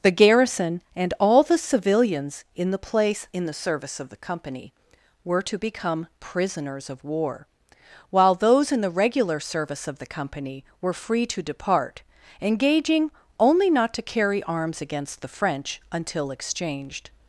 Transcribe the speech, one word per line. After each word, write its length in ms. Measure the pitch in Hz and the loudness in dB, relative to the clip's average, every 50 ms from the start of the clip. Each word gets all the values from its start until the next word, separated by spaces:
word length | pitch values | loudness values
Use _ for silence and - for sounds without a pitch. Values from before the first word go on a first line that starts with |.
| - | 2
The 80 | 196 | 2
garrison, 680 | 180 170 208 208 226 240 262 247 - - 180 165 170 175 _ _ _ | 6 8 8 8 8 6 4 2 0 -4 -2 -2 -4 -6 _ _ _
and 180 | 180 180 180 - - | -4 -4 -4 0 2
all 240 | 202 208 226 269 302 | 2 6 6 6 6
the 160 | - 339 320 | 6 2 0
civilians 840 | - - 285 226 175 202 196 220 247 214 175 143 139 143 - - - _ _ | 2 0 -2 0 2 2 2 4 2 2 0 -4 -6 -8 -10 -14 -20 _ _
in 160 | - 180 185 | -4 -2 -2
the 80 | 190 190 | -2 -4
place 480 | - - - 220 214 208 208 - - _ | -6 -2 0 0 2 2 -2 -4 -10 _
in 140 | - 180 180 | -6 -6 -6
the 80 | 160 147 | -6 -6
service 480 | - - 190 160 143 131 135 - - | -6 -4 -4 -4 -4 -6 -10 -12 -12
of 80 | 139 127 | -12 -14
the 80 | - | -14
Company, 560 | _ - - 175 165 - 151 131 127 - 131 _ _ _ _ _ _ _ _ _ _ _ | _ -10 -10 -10 -8 -8 -12 -12 -12 -14 -18 _ _ _ _ _ _ _ _ _ _ _
were 200 | 175 175 180 190 | -2 -2 -2 0
to 140 | - - | -2 -6
become 520 | 185 - 220 - - - 175 165 160 165 _ _ _ | -4 -4 -6 -6 -4 -4 -4 -4 -4 -6 _ _ _
prisoners 720 | - - - 180 185 190 - 165 147 139 135 139 131 - | -20 -6 -2 -2 -2 -2 -4 -8 -8 -8 -8 -10 -12 -12
of 160 | 135 131 - | -14 -12 -8
war; 420 | 143 156 160 160 139 120 - - _ _ _ _ _ - _ _ - - - - _ | -6 -4 -2 -2 -4 -4 -8 -14 _ _ _ _ _ -20 _ _ -20 -20 -20 -14 _
while 240 | - 190 185 190 185 | 4 6 6 6 6
those 380 | 180 208 220 247 277 294 - 294 | 4 6 6 6 6 4 2 0
in 80 | 233 | 0
the 100 | 208 185 | 0 0
regular 480 | 170 180 202 240 226 285 226 175 156 147 | 0 2 0 2 2 2 2 2 0 -4
service 480 | - - - 160 151 - 143 - - | -4 -4 -4 -4 -4 -4 -6 -8 -8
of 120 | 160 139 - | -10 -10 -10
the 80 | 127 | -14
Company 580 | - - 160 143 139 - 151 139 135 135 135 - _ _ _ | -12 -8 -8 -8 -8 -8 -10 -10 -10 -10 -12 -16 _ _ _
were 120 | - 180 175 | -4 -4 -4
free 320 | - - - 226 233 240 | -4 -2 -2 0 0 0
to 160 | 233 - 196 160 | 0 -4 -6 -6
depart, 600 | 151 143 - - 208 185 156 127 - _ - _ _ _ _ _ - - _ | -6 -8 -6 0 2 2 2 2 -2 _ -18 _ _ _ _ _ -20 -14 _
engaging 680 | - 208 220 202 269 285 302 320 294 - 320 311 311 302 _ _ _ _ _ - | -2 -2 0 2 4 4 4 2 2 2 2 2 2 0 _ _ _ _ _ 4
only 320 | 214 262 320 359 403 381 | 4 6 6 6 4 4
not 220 | 320 254 226 226 - | 4 2 2 0 -4
to 100 | - - | -10 -10
carry 400 | - - 233 208 202 202 202 - | -4 -2 0 0 0 0 -2 -4
arms 380 | - 170 165 160 165 160 - | -4 -4 -2 -2 -4 -6 -8
against 400 | 156 143 151 143 143 - - - | -8 -6 -6 -6 -6 -8 -10 -12
the 80 | - 135 | -12 -14
French 520 | - - 208 190 147 135 143 - - - _ _ - | -4 -2 0 0 0 -2 -6 -10 -12 -12 _ _ -8
until 400 | 170 160 - - 165 143 139 135 | -6 -6 -4 -4 -6 -4 -4 -8
exchanged. 800 | - - - - - 175 160 143 139 139 139 147 - _ - _ _ _ | -10 -10 -10 -8 -6 -6 -6 -6 -8 -10 -12 -14 -14 _ -16 _ _ _